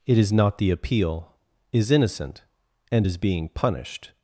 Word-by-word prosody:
"It 125 -3 +4
is 105 -2 +4
not 105 -1 +3
the 100 -3 +1
appeal; 85 - -3 0.3
is 115 +1 +1
innocent, 145 -9 +1 0.5
and 110 -4 +3
is 90 -2 -2
being 85 -4 -2
punished." - - -5
100 Hz, 155 wpm, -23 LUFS, 85-110 Hz, 0.5 s, It